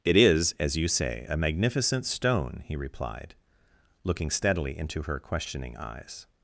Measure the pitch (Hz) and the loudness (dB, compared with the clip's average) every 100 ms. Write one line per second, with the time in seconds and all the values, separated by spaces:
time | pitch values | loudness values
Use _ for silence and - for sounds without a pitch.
0 | 87 90 113 80 82 - 76 80 82 - | 6 8 8 6 2 0 -2 0 0 0
1 | 65 58 60 78 78 80 117 139 123 131 | -2 -4 -4 0 0 2 0 2 0 -2
2 | 123 - 127 117 64 - - 76 67 - | -4 -2 2 2 -2 -8 -8 -6 -6 -6
3 | 62 57 - - _ _ _ _ _ _ | -6 -6 -14 -18 _ _ _ _ _ _
4 | 92 82 78 - 104 90 69 76 78 80 | -4 -2 -2 0 2 2 -2 -4 -6 -4
5 | 76 67 - 85 - 69 62 58 60 60 | -4 -6 -4 -6 -4 -8 -8 -10 -10 -12
6 | - - - _ | -14 -18 -18 _